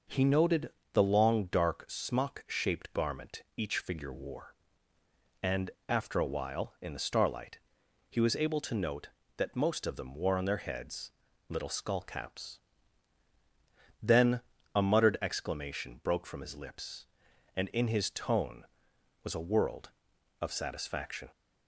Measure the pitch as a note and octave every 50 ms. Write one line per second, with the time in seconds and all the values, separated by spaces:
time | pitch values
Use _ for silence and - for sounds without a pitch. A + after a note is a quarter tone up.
0 | _ - - - C3 C#3 C#3 D3+ E3 E3+ E3+ D#3 C3+ - _ _ _ _ - A2+
1 | G2 G2 G2+ G#2 A2 A2+ A#2 A2 G2 F2+ - F2+ E2+ E2+ D#2+ - - - - -
2 | - - A#2+ B2 C#3 C#3 _ - - - - - - G2 F2 E2 - - _ -
3 | D#2+ D2 C#2 C2 A#1+ - - - - _ _ - A2 G2+ - - - - F2+ D#2+
4 | D2 C#2 B1+ C2 C#2 C#2 C2 B1+ - - _ _ _ _ _ _ _ _ _ _
5 | _ _ _ _ _ _ _ _ - F#2 F#2+ F#2+ F#2+ F#2 - _ _ - A#2+ A2+
6 | - - - F#2 D#2+ C2+ C#2 C#2 C2+ C2+ C2+ D#2+ A2 - _ _ - E2 D2 C#2+
7 | - - - A2+ G#2 D#2 A#1+ A#1+ A#1 - - - _ _ _ _ _ _ _ _
8 | _ _ - A#2+ A2+ A#2 - - D#3 D#3 D#3 D3+ - - B2 G#2+ F2+ D2+ C#2+ D2+
9 | - - _ _ _ _ _ - G2 - - A#2+ C#3 E3+ D#3 - - E2+ C#2+ C2+
10 | C2+ C2 C2+ D2 F2 F#2+ F#2+ F#2+ F#2 F#2+ G2+ G2 - - C2 B1 - D2+ - -
11 | - - _ _ _ _ _ _ _ _ D#2+ - D2+ - - - - - G2 F#2
12 | - - - - A1+ - _ - - - - - _ _ _ _ _ _ _ _
13 | _ _ _ _ _ _ _ _ _ _ _ _ _ _ _ _ - - - _
14 | A2+ G#2+ A#2 A#2+ B2 A#2+ B2 A#2+ - _ _ _ _ _ _ G#2 G2 G2 G#2 A2
15 | A2 A2 - - G2+ F#2 - - - - E2 D2+ C#2+ D2 D2 - - - - -
16 | _ F2 F2 E2+ - - - C#2+ C2+ C2+ C#2+ D2 C#2+ C2+ - - - - - -
17 | - _ _ _ _ _ _ _ _ _ _ F#2+ F#2+ - - A2+ B2 A2+ A2+ G#2+
18 | F#2+ - _ - - - A#2 G#2 D#2 B1 A1+ - - _ _ _ _ _ _ _
19 | _ _ _ _ _ - - E2+ E2+ F2 G#2+ A2 F2+ B1 A#1+ - - - _ _
20 | _ _ _ _ _ _ _ _ E2 D#2+ - - D#2+ C#2+ C2 - - - - D2+
21 | C#2+ - - - C2+ C2 _ _ _ _ _ _ _